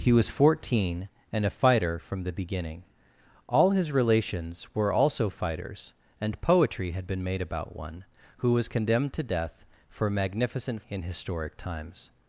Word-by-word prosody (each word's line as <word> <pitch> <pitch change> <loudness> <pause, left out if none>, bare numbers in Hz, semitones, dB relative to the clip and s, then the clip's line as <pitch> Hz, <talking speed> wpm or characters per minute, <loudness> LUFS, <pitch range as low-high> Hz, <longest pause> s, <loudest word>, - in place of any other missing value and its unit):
He 125 - +4
was 115 -2 +6
fourteen, 105 - +3 0.2
and 110 -2 0
a 100 - +2
fighter 110 -11 +4
from 95 +2 -7
the 90 - -3
beginning. 90 -1 -6 0.6
All 150 +9 +6
his 185 -5 +1
relations 110 - +1
were 105 -1 +1
also 125 -6 +3
fighters, 85 -3 -6 0.3
and 105 0 -4
poetry 155 - +3
had 95 +1 -6
been 95 0 -4
made 95 +1 -2
about 90 -3 -6
one, 80 +5 -11 0.3
who 120 -1 +2
was 120 -1 +2
condemned 115 +4 +1
to 155 - -2
death 80 -8 -4 0.2
for 105 - -2
magnificent 110 +4 -2
in 100 -2 -6
historic 85 -1 -5
times. 85 -1 -9
100 Hz, 155 wpm, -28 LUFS, 90-120 Hz, 0.6 s, was